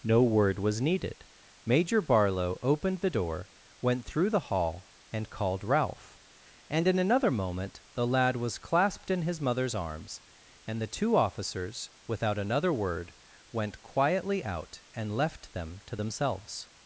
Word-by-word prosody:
No 115 +2 +6
word 105 -5 +4
was 105 +3 0
needed. 170 +8 -1 0.4
Major 170 - +4
Barlow 100 - +3
opened 155 +8 +1
the 190 - +2
door, 85 - -2 0.3
went 125 0 +1
through 180 +7 +1
the 205 -5 +1
hall, 90 -2 -1 0.2
and 110 -1 -4
called 95 -3 -2
Ralph, - - 0 0.5
and 160 +4 +2
in 185 0 +5
another 230 - +4
moment 95 -3 -4
the 120 -1 +1
lad 130 0 +4
was 120 -1 -3
clasped 185 +3 +1
in 185 -2 +1
his 170 0 -2
mother's 130 -2 0
arms, 80 -6 -6 0.5
and 110 0 -4
the 110 - -2
two 215 - +1
officers 95 - -1 0.2
without 105 -2 -1
another 140 - +1
word 90 - -2 0.4
went 105 -3 -4
quietly 185 +7 +1
out - - -7
and 105 -2 -5
left 155 +5 -2
them 90 +1 -8
to 120 - -8
themselves. 105 -1 -3
120 Hz, 155 wpm, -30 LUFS, 100-165 Hz, 0.5 s, No